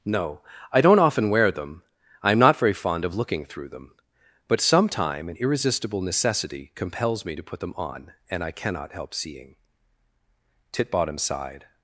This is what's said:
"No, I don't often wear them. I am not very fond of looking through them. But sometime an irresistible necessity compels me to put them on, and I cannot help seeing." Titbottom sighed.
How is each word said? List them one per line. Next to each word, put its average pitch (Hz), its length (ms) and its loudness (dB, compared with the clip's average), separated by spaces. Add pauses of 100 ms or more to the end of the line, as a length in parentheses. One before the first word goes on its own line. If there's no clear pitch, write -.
"No, 90 360 -2 (300)
I 131 100 6
don't 190 180 8
often 139 300 4
wear 107 220 4
them. 73 320 -10 (380)
I 101 100 4
am 110 80 4
not 135 180 8
very 107 160 2
fond 85 300 -2
of 90 120 -4
looking 90 300 -4
through 71 240 -14
them. 67 240 -16 (540)
But 113 120 2
sometime 85 680 2
an 82 100 -10
irresistible 123 640 -2
necessity 87 720 -4
compels 110 520 -4
me 80 100 -6
to - 80 -12
put - 180 -12
them 90 180 -8
on, 69 360 -10 (160)
and 87 140 -4
I 82 80 -6
cannot 82 420 -8
help 73 200 -12
seeing." 67 420 -12 (1160)
Titbottom 80 480 -2
sighed. 69 460 -8 (180)